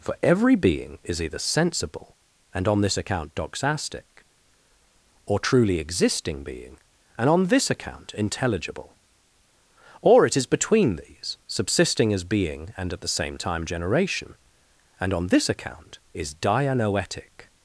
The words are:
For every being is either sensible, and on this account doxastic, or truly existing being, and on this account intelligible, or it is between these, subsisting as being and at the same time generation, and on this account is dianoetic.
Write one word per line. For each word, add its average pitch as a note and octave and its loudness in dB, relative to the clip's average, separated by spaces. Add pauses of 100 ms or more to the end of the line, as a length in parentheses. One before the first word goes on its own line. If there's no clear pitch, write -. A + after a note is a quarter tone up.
For - -6
every A3 6
being C#2+ 0
is E2+ -4
either D#2 -4
sensible, - -2 (380)
and F#2+ 0
on G#2 4
this G2+ 2
account E2+ -4
doxastic, - -6 (1000)
or G2+ 0
truly G#2+ 4
existing D#2+ -2
being, B1+ -14 (420)
and A#2 2
on F3+ 4
this C4 2
account - -8
intelligible, - -4 (1040)
or G3+ 8
it A#2+ 2
is C3 2
between D3+ 2
these, - -14 (100)
subsisting - 2
as F#2 -2
being F2 -2
and F2+ -4
at - -12
the - -8
same D2 -4
time E2 -4
generation, F#2 -2 (640)
and F#2+ 0
on F2+ -2
this D4 2
account - -8 (140)
is D2+ -8
dianoetic. A2 -2 (160)